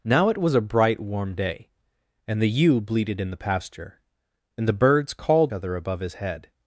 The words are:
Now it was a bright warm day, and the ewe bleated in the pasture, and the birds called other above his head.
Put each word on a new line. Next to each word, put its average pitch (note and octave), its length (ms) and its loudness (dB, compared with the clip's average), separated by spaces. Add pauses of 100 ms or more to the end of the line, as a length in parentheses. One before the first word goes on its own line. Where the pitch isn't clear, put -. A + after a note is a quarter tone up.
Now D3 260 4
it A3 80 -2
was E3 180 0
a A#2+ 60 4
bright A2+ 380 2
warm G2+ 360 -6
day, F#2 340 -6 (580)
and G#2+ 140 -2
the A2 80 4
ewe C3 320 4
bleated G#2+ 400 -2
in F#2+ 80 -4
the F#2 80 -10
pasture, - 640 -6 (560)
and A2+ 100 0
the A2 60 2
birds C#3 400 2
called D#3 400 2
other F2+ 240 -6
above F2+ 240 -4
his F#2 160 -6
head. F2+ 340 -8 (180)